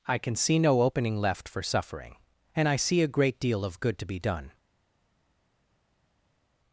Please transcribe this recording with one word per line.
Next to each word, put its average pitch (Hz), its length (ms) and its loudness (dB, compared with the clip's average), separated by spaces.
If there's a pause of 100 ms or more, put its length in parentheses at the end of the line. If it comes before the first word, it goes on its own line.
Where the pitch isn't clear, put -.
I 127 100 0
can 117 180 -4
see 160 240 2
no 143 220 4
opening 120 360 2
left 101 300 -2
for - 140 -8
suffering, - 540 -4 (400)
and 156 120 2
I 143 80 2
see 175 260 0
a 160 60 2
great 135 320 2
deal 113 240 0
of 95 160 -6
good 113 200 -2
to 92 60 -8
be 92 140 -6
done. 82 320 -4 (2250)